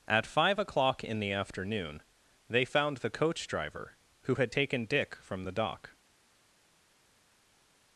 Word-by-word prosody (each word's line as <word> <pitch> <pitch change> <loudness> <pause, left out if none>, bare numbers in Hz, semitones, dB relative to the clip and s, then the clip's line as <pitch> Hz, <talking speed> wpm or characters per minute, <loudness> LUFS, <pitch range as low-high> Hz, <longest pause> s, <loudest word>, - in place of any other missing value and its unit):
At 110 +1 +5
five 175 +7 +4
o'clock 135 - +2
in 110 -1 -4
the 100 -1 0
afternoon 95 -5 -4 0.5
they 120 +3 +5
found 145 +2 +2
the 120 - -4
coach 160 +2 0
driver - - -6 0.2
who 130 - 0
had 125 -3 +1
taken 140 -4 +1
Dick - - +1
from 95 -1 -9
the 95 - -7
dock. - - -4
120 Hz, 135 wpm, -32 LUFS, 100-140 Hz, 0.5 s, At